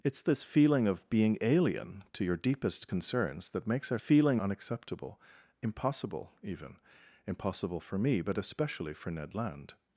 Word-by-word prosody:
It's 135 -2 -2
this 155 -5 +2
feeling 150 -6 +5
of 95 -4 -1
being 110 -1 +4
alien 115 - +2
to 100 - -2
your 90 -1 +1
deepest 130 - -1
concerns - - -2
that - - -6
makes 125 +5 -1
our 120 - 0
feeling 145 0 +5
unacceptable, 100 +2 -5 0.4
impossible, 130 +5 -4
even - - -11 0.5
impossible 85 - -4
for 90 +4 -7
me 120 -4 +2
but 100 +3 -3
especially 100 - -2
for 85 +3 -8
Ned 75 -3 -9
Land. 70 -1 -6
110 Hz, 150 wpm, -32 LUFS, 95-140 Hz, 0.5 s, feeling